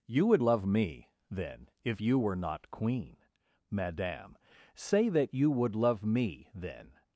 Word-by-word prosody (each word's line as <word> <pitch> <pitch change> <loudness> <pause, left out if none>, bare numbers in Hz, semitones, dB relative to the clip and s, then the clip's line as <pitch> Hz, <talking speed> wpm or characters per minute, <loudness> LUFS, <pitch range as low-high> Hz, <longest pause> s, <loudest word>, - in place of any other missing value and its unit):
"You 140 +10 +3
would 215 - +6
love 115 -4 +3
me, 100 -4 -1 0.2
then, - - -8
if 110 -3 -3
you 125 +5 +3
were 105 -6 0
not 85 -4 -6
queen! 115 +1 -4 0.5
Madame, 90 -2 -5 0.4
say 210 +3 +2
that 150 - +2
you 145 +3 +4
would 120 -5 0
love 115 -2 +2
me 110 - -1
then! - - -12
115 Hz, 150 wpm, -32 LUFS, 100-130 Hz, 0.5 s, would